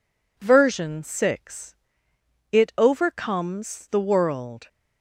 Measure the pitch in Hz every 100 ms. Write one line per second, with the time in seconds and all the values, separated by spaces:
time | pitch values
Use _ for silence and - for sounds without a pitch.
0 | _ _ _ _ 196 262 277 - 160 156
1 | 156 - 196 113 _ - - _ _ _
2 | _ _ _ _ _ 214 220 - 233 277
3 | 349 - - 185 175 196 226 - - 208
4 | 196 196 170 135 123 117 - _ _ _